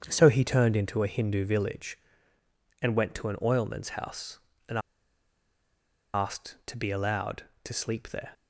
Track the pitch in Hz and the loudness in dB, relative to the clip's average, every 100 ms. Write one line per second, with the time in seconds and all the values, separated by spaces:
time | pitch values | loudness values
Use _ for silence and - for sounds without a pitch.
0 | - - 160 120 127 131 117 107 101 110 | -6 8 8 8 2 4 4 4 0 0
1 | 101 - 107 98 98 107 98 - - - | 0 0 0 0 2 0 0 -4 -12 -16
2 | _ _ _ _ _ _ _ _ 120 113 | _ _ _ _ _ _ _ _ 0 0
3 | 107 - 110 101 113 127 107 - - - | -2 -4 -6 -2 2 2 0 -6 -8 -8
4 | - - - - _ _ - 117 - _ | -8 -10 -14 -16 _ _ -8 -6 -6 _
5 | _ _ _ _ _ _ _ _ _ _ | _ _ _ _ _ _ _ _ _ _
6 | _ 101 98 - - - - 117 107 98 | _ -4 -2 -6 -14 -16 -14 -6 -4 -2
7 | 101 104 104 - - _ - - - 113 | 0 0 -2 -8 -14 _ -10 -6 -4 -6
8 | - - - - | -6 -10 -10 -18